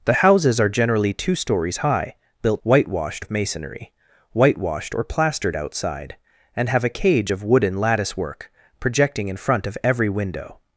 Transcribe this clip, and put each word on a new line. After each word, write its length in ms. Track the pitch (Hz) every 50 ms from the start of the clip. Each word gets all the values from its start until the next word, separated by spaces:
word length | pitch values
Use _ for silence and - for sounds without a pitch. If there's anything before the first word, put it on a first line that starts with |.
| _
The 80 | - -
houses 460 | - - 190 196 196 160 131 113 117
are 100 | 107 104
generally 440 | 104 123 117 117 117 107 104 101 98
two 220 | - - - 185
stories 420 | - - - 113 90 82 87 87
high, 380 | - - 147 131 95 - - - _ _ _ _ _
built 220 | - 113 107 - _
whitewashed 640 | 113 127 143 - 73 95 85 78 76 - -
of 100 | - -
masonry, 640 | 107 107 101 - - 80 78 71 - - - _ _ _ _ _ _ _ _ _ _
whitewashed 640 | 110 127 143 - - 95 85 78 76 - - -
or 80 | - 107
plastered 520 | - - - 160 160 147 - - 92 78
outside, 600 | 78 76 71 - - - 90 73 69 71 67 - _ _ _ _ _ _ _ _
and 140 | - 123 113
have 140 | 131 123 120
a 60 | 120
cage 420 | - - - 196 170 120 101 98
of 140 | 98 92 101
wooden 360 | 104 120 131 107 95 95 95
lattice 360 | 104 113 113 104 98 - -
work 340 | 98 87 73 69 _ - - _ _ _ _ _ _
projecting 480 | - 131 117 143 143 139 - - 101
in 100 | 98 92
front 300 | - - - 131 104 -
of 100 | 101 98 - -
every 260 | 123 127 120 113 104
window. 500 | 95 104 101 95 80 73 65 - - _ _ _ _